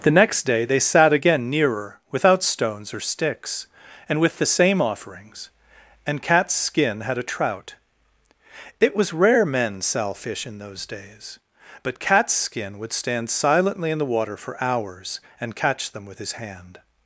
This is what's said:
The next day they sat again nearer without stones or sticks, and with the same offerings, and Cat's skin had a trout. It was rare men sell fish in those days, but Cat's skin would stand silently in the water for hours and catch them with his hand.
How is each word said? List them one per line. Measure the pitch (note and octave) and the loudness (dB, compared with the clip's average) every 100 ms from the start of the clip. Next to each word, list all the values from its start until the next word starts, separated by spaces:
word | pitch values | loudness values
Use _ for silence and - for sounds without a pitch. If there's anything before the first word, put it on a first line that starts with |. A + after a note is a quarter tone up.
The | D#3 | 6
next | D#3+ G#3+ - - | 6 6 2 0
day | A2+ | 0
they | A#2 C3+ | 2 2
sat | - E3+ D#3 | 4 6 6
again | D3 E3+ D#3 A#2+ | 6 4 2 0
nearer | D3 D3 G#2 G2+ - _ | 2 2 0 -8 -16 _
without | C3 F#3+ F#3 | 2 4 4
stones | - - A#2 G#2 G#2 | 0 0 -4 -4 -10
or | G#2+ | -8
sticks, | - - D#3 A#2+ - - - _ - - - | -6 -2 -4 -4 -8 -10 -12 _ -20 -20 -4
and | D3+ | 0
with | E3 - | 0 2
the | D3 | 0
same | - F#3 F#3+ | 4 4 4
offerings, | A#2+ G2+ - F#2 G#2+ - - _ _ - _ _ - | 0 -2 -10 -18 -20 -20 -20 _ _ -20 _ _ -8
and | D3 | -6
Cat's | - E3+ - | 2 2 4
skin | - - - C3+ G#2 | -2 0 0 0 -2
had | A2 B2 | -4 -4
a | |
trout. | A#2+ - C#3 G2 - - _ _ _ _ _ _ _ - - _ | -6 -4 -4 -4 -12 -20 _ _ _ _ _ _ _ -20 -20 _
It | B3+ | 0
was | G3+ G3 | 2 -2
rare | D#3+ G3+ B3+ | 4 4 4
men | F#3 C3 A2+ G2 | 2 0 -2 -2
sell | - B2+ G#2 | -4 -2 -4
fish | F#2+ A#2+ G#2 B2+ | -6 -8 -8 -10
in | G#2 | -12
those | G#2 F#2+ - | -14 -12 -12
days, | G#2 G2+ G#2+ - - _ _ - - | -12 -16 -18 -18 -18 _ _ -20 -10
but | C3 - | -10 -6
Cat's | - G3 A#3 | 2 2 4
skin | - - B2 G2+ G2+ | 0 -2 -6 -10 -10
would | A2+ | -6
stand | - - A#2+ A2+ | -4 -2 -4 -2
silently | - D3 D#3+ F#3+ G3 E3 | 0 4 4 2 -2 -4
in | D#3 | -2
the | |
water | C#3 A2+ G#2 G2+ | 0 0 -2 -6
for | - - | -12 -4
hours | B2+ B2 G2+ F#2 F#2 - _ _ | -2 -2 -4 -10 -10 -12 _ _
and | A#2+ | -12
catch | G#2+ D3 C3+ - | -2 -2 -2 -8
them | G#2+ G2+ | -10 -16
with | F#2+ | -10
his | G2+ | -10
hand. | - A2 F#2+ F2+ F2 _ _ | -8 -12 -14 -18 -20 _ _